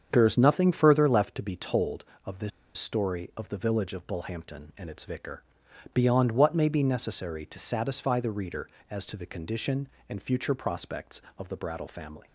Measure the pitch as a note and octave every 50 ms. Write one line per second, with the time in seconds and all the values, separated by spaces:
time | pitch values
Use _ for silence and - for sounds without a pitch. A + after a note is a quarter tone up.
0 | _ _ - B2 A2+ A2 - A#2+ B2 C#3 D3 - F#3 F#3 E3+ - - D3+ D3 D3
1 | D3 C#3+ B2 G#2+ G2+ - _ - G2+ G2 F2+ F2 - - - A2 F2+ D2+ D2 -
2 | - _ - _ _ - F#2+ G2 G#2+ G#2 _ _ _ _ _ - - - - A2
3 | G2+ F#2+ F2+ F2 F2 - _ - G#2 - G#2 G2 A2+ A2+ A2+ A2 G2 F#2 G2+ F2+
4 | - - G2+ F2 - - F2 E2 E2 - D#2 D2 D2 D#2 - - F2+ E2 D2+ -
5 | - - E2+ D#2 - D2+ C#2+ - _ _ _ _ _ _ - - - - _ B2
6 | B2 B2 B2 B2+ B2+ A#2+ A2 A#2+ C#3+ - D3+ E3 D#3 D#3 D3 D3+ C#3 C3 C3 A#2+
7 | - A2+ - - G2 E2+ D#2+ D#2 D#2 _ - - - - B2 A2 A#2 C3+ B2 -
8 | - C#3 B2 B2 A#2+ A#2 G2+ G#2 G2 F2 D#2 D2+ C#2+ _ _ - - _ G#2+ G2+
9 | - - - F#2+ F2+ - - F2 E2 F2+ A2+ A2+ - - C3 C#3 C#3 - _ _
10 | _ - A#2 G2 - - B2+ B2 - - C3+ - - G#2 F2 - - _ D#2 C#2+
11 | - _ - - - - _ - F#2+ F2 F#2 E2+ - E2+ D#2+ D#2+ D#2 D2+ - F2
12 | D#2 D2+ D2+ D2+ - _